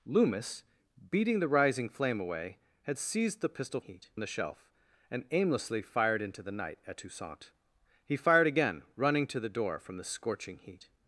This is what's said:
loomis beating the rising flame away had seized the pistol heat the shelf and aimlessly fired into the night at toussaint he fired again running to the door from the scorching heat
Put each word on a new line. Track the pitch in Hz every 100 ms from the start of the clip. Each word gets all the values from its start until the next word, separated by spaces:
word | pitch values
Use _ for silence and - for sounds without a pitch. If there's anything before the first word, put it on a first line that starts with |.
loomis | - 165 196 98 117 - _ _ _ _ -
beating | 190 220 220
the | 160
rising | 143 139 123 117
flame | - 135 110
away | 90 82 87 - _ _
had | - 139
seized | - 220 226 -
the | 160
pistol | - 131 127
heat | - 92 - -
the | 107
shelf | - 80 - _ _ _ _ _
and | 123 -
aimlessly | 165 190 131 - 113
fired | - 120 110 110
into | 104 98
the | 98
night | 104 85 - -
at | 90
toussaint | - - 85 78 - _ _ _ _ _
he | _ 143
fired | 170 165 160
again | 143 135 78 - -
running | 139 147 143
to | 131
the | 110
door | 104 101 80
from | - 92
the |
scorching | 90 - 113 104 - 90
heat | - 90 - _